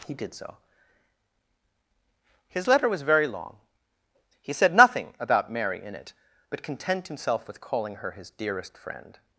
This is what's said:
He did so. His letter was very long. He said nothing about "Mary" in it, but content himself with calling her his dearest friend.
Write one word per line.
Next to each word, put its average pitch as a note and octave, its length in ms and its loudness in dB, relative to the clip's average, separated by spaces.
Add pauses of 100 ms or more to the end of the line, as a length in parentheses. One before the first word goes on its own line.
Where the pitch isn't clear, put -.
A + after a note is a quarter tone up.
He D3+ 60 -10
did A#2 220 -10
so. - 240 -16 (1900)
His F3+ 200 -4
letter B3 220 4
was E3 140 -4
very D3+ 240 4
long. F2+ 300 -10 (840)
He C#3 120 -6
said F3+ 200 4
nothing F#3 460 6
about A#2 320 2
"Mary" G2 320 -4
in G2+ 100 -12
it, C2+ 200 -14 (360)
but - 140 -8
content F#3 440 -6
himself C3 380 -4
with - 140 -16
calling G#2 360 -6
her G2 160 -8
his F#2 200 -16
dearest G2+ 440 -6
friend. - 440 -14 (180)